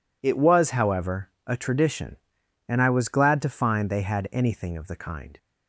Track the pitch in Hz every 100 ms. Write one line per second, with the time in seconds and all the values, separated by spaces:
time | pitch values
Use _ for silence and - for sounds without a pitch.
0 | _ _ 135 131 156 175 160 123 107 95
1 | 90 92 98 _ - 120 - 131 156 -
2 | 58 - _ _ _ _ - 120 127 127
3 | 117 135 143 147 139 - 120 107 104 101
4 | 92 104 95 123 123 104 90 82 78 85
5 | - 78 67 71 _ _